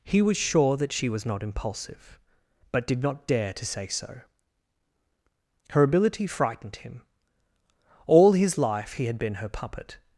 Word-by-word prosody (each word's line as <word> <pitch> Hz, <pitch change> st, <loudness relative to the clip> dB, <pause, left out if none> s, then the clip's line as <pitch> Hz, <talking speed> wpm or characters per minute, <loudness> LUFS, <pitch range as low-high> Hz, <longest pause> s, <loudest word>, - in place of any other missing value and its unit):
He 200 Hz, +1 st, +2 dB
was 210 Hz, -2 st, +2 dB
sure 140 Hz, -7 st, +2 dB
that 140 Hz, 0 st, -3 dB
she 130 Hz, -, -2 dB
was 110 Hz, -2 st, -6 dB
not 105 Hz, -3 st, -5 dB
impulsive, 105 Hz, -1 st, -10 dB, 0.5 s
but 125 Hz, -1 st, -2 dB
did 130 Hz, -2 st, -2 dB
not 140 Hz, 0 st, -4 dB
dare 105 Hz, -5 st, -1 dB
to 115 Hz, -, -10 dB
say 100 Hz, -3 st, -6 dB
so. -, -, -7 dB, 1.5 s
Her 145 Hz, -, +5 dB
ability 200 Hz, +8 st, +2 dB
frightened 115 Hz, -, -4 dB
him. 125 Hz, -, -18 dB, 1.0 s
All 170 Hz, +6 st, +9 dB
his 190 Hz, -3 st, +2 dB
life 105 Hz, -7 st, -2 dB
he 135 Hz, -, -4 dB
had 115 Hz, -1 st, -5 dB
been 110 Hz, -3 st, -4 dB
her 105 Hz, +1 st, -9 dB
puppet. -, -, -13 dB
130 Hz, 160 wpm, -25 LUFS, 110-160 Hz, 1.5 s, All